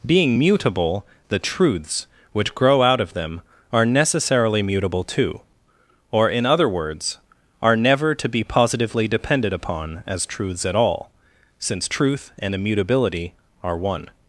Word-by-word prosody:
Being 155 -9 +4
mutable, 100 - +1 0.2
the - - 0
"truths" 80 -4 0 0.3
which 105 -1 -2
grow 130 0 +5
out 125 -2 +5
of 90 - -7
them 85 0 -7 0.3
are 115 -1 +4
necessarily 125 -5 +3
mutable 95 -2 -2
too; - - -2 0.7
or, 110 +1 +3
in 120 0 0
other 155 +5 +4
words, 80 -5 -4 0.4
are 115 0 +5
never 135 +6 +3
to - - -4
be 115 - -1
positively 115 -1 +1
depended 110 0 0
upon 80 -3 -7
as 90 -3 -2
truths 95 -1 -5
at - - -2
all, - - +1 0.5
since 90 - -3
Truth 140 -1 -1
and 100 -1 -4
Immutability 100 -3 -1 0.3
are 85 -1 -3
one. 95 +3 -5
110 Hz, 145 wpm, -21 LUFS, 90-130 Hz, 0.7 s, grow